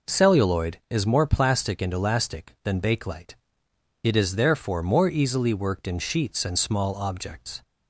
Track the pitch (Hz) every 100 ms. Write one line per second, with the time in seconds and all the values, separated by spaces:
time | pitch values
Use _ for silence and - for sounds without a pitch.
0 | - - 196 175 98 85 82 - _ 113
1 | 101 131 151 - 131 131 - 95 92 90
2 | 101 117 - 82 - _ 104 95 104 113
3 | - 78 - - _ _ _ _ _ _
4 | 117 110 95 98 139 156 - 87 85 131
5 | 185 156 135 127 120 101 98 95 - 87
6 | - - 135 - 104 90 - 104 98 98
7 | 98 92 - - - - _ _